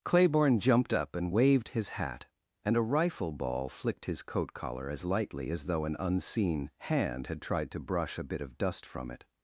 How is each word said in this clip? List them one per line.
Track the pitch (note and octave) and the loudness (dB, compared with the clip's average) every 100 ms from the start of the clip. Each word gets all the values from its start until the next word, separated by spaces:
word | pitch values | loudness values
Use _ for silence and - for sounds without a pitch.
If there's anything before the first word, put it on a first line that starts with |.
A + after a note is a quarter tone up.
Claiborne | - F3 F3+ D3+ D3 A2+ | 4 4 6 6 4 4
jumped | A#2 A#2+ B2+ | 6 4 4
up | G2 D2+ | 0 0
and | F2 F2 | -2 0
waved | G2+ C3+ C3+ - | 4 6 4 2
his | A#2 G#2 | -4 -4
hat | - C#2+ B1 - _ _ _ | -4 -4 -6 -14 _ _ _
and | G#2 A#2 | 0 2
a | A2+ | 2
rifle | C#3+ F3 - E2+ | 0 0 -2 -4
ball | D2+ C2 B1 C2 | -2 -2 -2 -4
flicked | - A#2 - - | -4 -4 -4 -4
his | E2 | -6
coat | - G#2 D#2 | -2 -2 -2
collar | - C2+ B1 C2+ | -6 -6 -6 -6
as | D2 | -4
lightly | F2 G2 G#2+ C#2 C2 | -2 -2 -2 -4 -4
as | E2 D2 | -4 -2
though | E2 D#2 | -2 -2
an | D2+ | -2
unseen | F2+ F2+ - A#2 F#2+ D#2 C#2 _ | 0 0 0 0 2 0 -4 _
hand | - D3+ F2 B1+ - | -2 0 0 -4 -6
had | D#2+ | -8
tried | - E2 D2 | -2 -2 -2
to | F2 | -6
brush | C#2 F2+ D#2+ - | -2 -2 -2 -6
a | |
bit | C#2+ F2 | -6 -6
of | C#2 B1 | -6 -2
dust | F#2+ - - | -2 -2 -10
from | - B1 | -8 -8
it. | B1 - _ | -10 -16 _